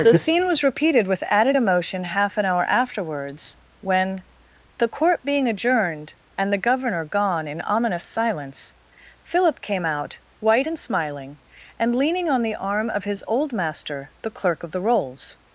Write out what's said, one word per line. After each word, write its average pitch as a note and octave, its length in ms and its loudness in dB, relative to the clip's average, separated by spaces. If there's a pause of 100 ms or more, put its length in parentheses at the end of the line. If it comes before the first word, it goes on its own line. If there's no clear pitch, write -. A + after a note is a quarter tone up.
The A3 160 8
scene E4+ 300 4
was E4 160 0
repeated C#4 420 2
with F#3 220 -2
added A#3+ 300 4
emotion F#3 500 0
half G3 320 -2
an G#3 80 0
hour F3+ 180 0
afterwards, D#3 920 -2 (240)
when, F#3+ 420 0 (540)
the A#3 100 2
court E4 360 2
being C#4 240 0
adjourned F#3+ 680 0 (240)
and G3 140 0
the G3 120 -2
Governor A#3 400 0
gone F3 440 0
in D#3 140 -6
ominous G#3 420 0
silence, E3 720 -4 (480)
Philip F4 380 2
came F#3 260 -4
out, D3 340 -4 (180)
white A3+ 300 2
and D#4+ 120 -4
smiling, D3 600 -4 (400)
and A#3 180 0
leaning E4 320 0
on C4 140 2
the A3 140 -2
arm G#3 340 -2
of G3 140 -4
his G3+ 220 -4
old C4 280 0
master, D#3 560 -4 (100)
the - 100 -4
Clerk - 320 -2
of D#3+ 100 -10
the F#3 100 -4
Rolls. F3+ 560 -2 (160)